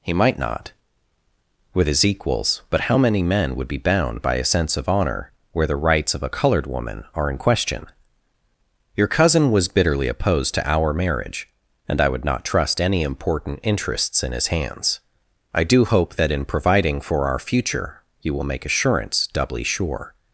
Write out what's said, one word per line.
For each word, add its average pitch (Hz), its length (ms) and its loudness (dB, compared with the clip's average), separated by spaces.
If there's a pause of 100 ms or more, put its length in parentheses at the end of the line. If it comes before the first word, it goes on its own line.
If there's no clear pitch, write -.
"He 85 120 -4
might 104 260 2
not 58 320 -6 (1000)
with 90 140 2
his 73 160 2
equals. 71 680 -2
But - 200 -2
how 120 80 4
many 110 260 2
men 87 320 0
would 64 120 -4
be 71 100 -4
bound 69 460 0
by 64 120 0
a 64 100 -2
sense 82 300 0
of 76 140 -4
honor 76 420 -2 (200)
where 80 160 0
the 71 80 0
rights 78 400 2
of 73 80 -6
a 67 60 -4
colored 98 380 2
woman 58 380 -6 (100)
are 73 160 0
in 67 80 -2
question? - 480 0 (1080)
Your 104 100 4
cousin 160 460 4
was 98 160 4
bitterly 71 400 2
opposed 69 480 0
to - 140 -2
our 78 240 2
marriage, 82 540 -4 (400)
and 71 120 0
I 71 80 4
would 64 180 -2
not 67 200 -4
trust 85 360 0
any 90 220 0
important 71 580 -4
interests - 600 -2
in 65 80 -4
his 62 160 -4
hands. - 520 -4 (540)
I 82 100 0
do 123 200 6
hope 92 320 2
that 76 160 0
in 69 140 -2
providing 80 560 2
for 71 260 0
our 65 120 -2
future - 640 -4 (200)
you 76 120 -2
will 69 100 -2
make 67 200 -4
assurance - 680 0
doubly 60 320 -2
sure." - 500 -4 (200)